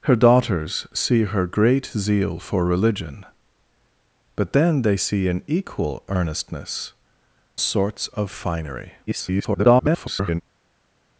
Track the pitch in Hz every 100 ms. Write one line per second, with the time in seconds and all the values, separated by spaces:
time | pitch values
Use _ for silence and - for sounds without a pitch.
0 | - 120 120 123 123 87 78 - - -
1 | - 120 104 104 90 107 113 135 - 107
2 | 98 104 90 82 - 95 87 90 113 107
3 | 78 71 - _ _ _ _ _ _ _
4 | _ _ _ - 98 139 170 151 113 98
5 | - 104 92 90 - 170 - - 80 65
6 | - 95 85 76 - 76 - - - _
7 | _ _ _ _ _ - - 107 98 -
8 | - - 101 - 90 85 76 64 - -
9 | - - - 95 - 92 120 127 151 170
10 | - - 98 82 _ _ _ _ _ _
11 | _